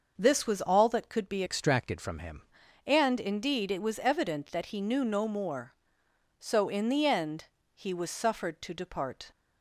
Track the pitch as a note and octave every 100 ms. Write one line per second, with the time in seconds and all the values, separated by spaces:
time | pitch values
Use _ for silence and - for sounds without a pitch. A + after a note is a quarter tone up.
0 | _ - G#3+ C#4 - G3 - F#3+ A3+ A3+
1 | - A3+ F#3+ G3 F#3 - - B2+ - E2+
2 | - E2 E2 D2+ _ _ - _ - D4
3 | C4+ B3 G3 G#3 C4 C4+ G3 F#3 A3 G#3+
4 | B3 C#4+ A#3 D3+ C#3+ E3+ - G#3 G3+ C4
5 | B3 G3+ A3 G#3 F#3 C3+ B2 _ _ _
6 | _ _ _ _ - A3 F#3+ G3+ A3 C#4+
7 | D4+ G#3 D#3 D#3 - _ _ _ G3+ F3
8 | E3+ - A3+ G#3+ F3+ D#3+ - E3 F3+ E3+
9 | C3+ - - _ _ _